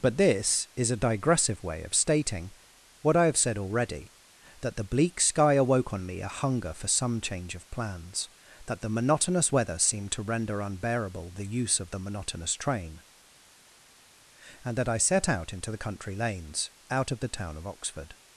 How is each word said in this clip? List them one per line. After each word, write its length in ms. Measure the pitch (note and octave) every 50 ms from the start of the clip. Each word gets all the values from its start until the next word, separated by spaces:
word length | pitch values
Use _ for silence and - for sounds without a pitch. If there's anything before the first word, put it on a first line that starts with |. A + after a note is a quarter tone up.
But 160 | - B2+ A2+
this 500 | D3+ G3+ F3+ A2 G2 G#2+ - - - - - _
is 140 | - B2 A2
a 80 | B2+
digressive 640 | G2+ C3 A#2+ A2+ G2+ - D3+ E3+ D#3+ - - G#2 - -
way 200 | F2 D#2+ E2 D#2+
of 100 | - -
stating 600 | - - - D#3 D3+ D3 - G#2+ F2 E2+ F#2+ - - - - - - - - - -
what 140 | - D3 D#3
I 100 | F3 E3+
have 120 | E3 C3+
said 200 | - - B2 G#2+
already 560 | G#2 G2 F#2+ G#2 A#2+ B2 - F2 C#2+ F2 - - - - - - - - - - -
that 140 | - A#2+ -
the 80 | - G#2+
bleak 360 | - B2 B2 D#3+ F3 - -
sky 340 | - - - D#3+ D3+ D3 C#3+
awoke 380 | C#3 C3+ B2 C3+ C3 B2 -
on 140 | - G2 F#2
me 160 | F2+ F#2 F2+
a 60 | F#2+
hunger 460 | G2 - - - C3+ C3 A#2+ F#2 E2+ D#2+
for 140 | - -
some 320 | G2 - - C3 A#2+ A#2 A2+
change 360 | - - G2 F2 F2+ F2 -
of 140 | F2 - -
plans, 580 | - B2+ A#2 G#2 F#2+ E2+ E2 F2+ G2 - - - - - - - - - -
that 140 | - A#2 -
the 80 | - G#2+
monotonous 680 | G#2+ A2+ A#2+ C3+ D#3 D3+ - - F3+ F3+ E3 -
weather 260 | C#3 C3 A2+ - E2 -
seemed 320 | - - - G#2 G2+ G2
to 120 | - -
render 380 | G#2 G#2 A2+ A#2 A2+ G#2+ G#2 G2+
unbearable 720 | G2+ G2+ G2 F2+ G#2 A#2 A#2+ A#2+ G#2+ F#2+ F2+ F2+ F2 F2
the 160 | F2+ G2 G2+
use 320 | G2 A2 B2 A#2+ A2 - -
of 120 | F#2+ E2+
the 80 | - F#2+
monotonous 560 | F#2 G2+ G2+ G#2 F#2+ - - F2 E2 - -
train, 460 | - - D3 C3+ G#2+ F2 D#2+ D#2+ E2 - - - - - - - - - - - - - - - - - - - - - - - - - - - - - - - - -
and 100 | B2 A2+
that 120 | B2+ B2 A#2+
I 100 | A2+ A2+
set 320 | - - F#3 F#3+ - -
out 240 | C3 F2+ E2 - -
into 160 | F2+ - A#2
the 80 | G#2+
country 400 | - - A2 G2 - - G#2+ F#2
lanes, 560 | G2+ A#2 A#2 G2+ F#2 E2 D2 D2+ - - - - - - -
out 220 | C3 C3+ C3 -
of 80 | C3+ A2+
the 100 | - A#2+
town 300 | - - F#2+ E2 D#2 D#2+
of 80 | D#2+
Oxford. 480 | G2+ - - - - - D#2+ D2+ D#2+ - - - - -